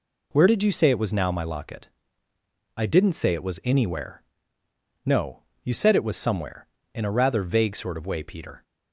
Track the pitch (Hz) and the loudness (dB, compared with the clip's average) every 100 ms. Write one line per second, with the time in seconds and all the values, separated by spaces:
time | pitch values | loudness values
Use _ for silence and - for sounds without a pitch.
0 | _ _ _ 139 185 220 208 - 151 107 | _ _ _ 4 4 4 2 4 4 4
1 | 104 101 92 90 82 76 - - - _ | 0 0 0 0 -4 -6 -8 -16 -18 _
2 | _ _ _ _ _ _ _ - 110 170 | _ _ _ _ _ _ _ -6 2 2
3 | 202 - 107 85 90 87 123 135 101 80 | 2 0 0 0 -4 -4 0 0 0 -4
4 | - - _ _ _ _ _ _ _ _ | -8 -14 _ _ _ _ _ _ _ _
5 | 135 131 73 - _ _ 123 120 214 190 | 0 0 0 -10 _ _ -6 0 2 2
6 | 107 - 135 95 73 - - _ _ 120 | 0 -2 0 -2 -6 -12 -20 _ _ -6
7 | 104 107 131 123 90 113 110 - 95 82 | -2 0 0 0 0 0 0 -2 -6 -6
8 | 87 85 76 82 73 - _ _ _ | -4 -6 -6 -12 -14 -18 _ _ _